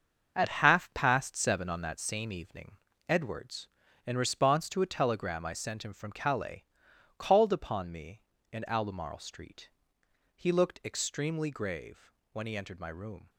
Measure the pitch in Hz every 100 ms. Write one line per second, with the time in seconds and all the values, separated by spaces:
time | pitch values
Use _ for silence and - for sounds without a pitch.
0 | _ _ _ 180 180 - 147 175 - -
1 | 131 131 - - - 95 90 85 82 78
2 | - 107 113 92 80 - - - _ _
3 | - 175 127 76 - - - _ _ _
4 | - 123 127 - 135 151 - 190 185 -
5 | 131 110 95 82 82 85 - 110 107 98
6 | 107 - 147 127 - 101 _ _ _ _
7 | _ _ - 196 220 185 - 107 87 82
8 | 76 101 _ _ _ 117 110 113 101 95
9 | 76 76 - - 82 - - _ _ _
10 | _ _ _ _ 175 175 180 - - -
11 | - - 147 160 156 139 104 80 58 -
12 | _ _ _ 110 110 104 95 85 82 82
13 | 107 87 90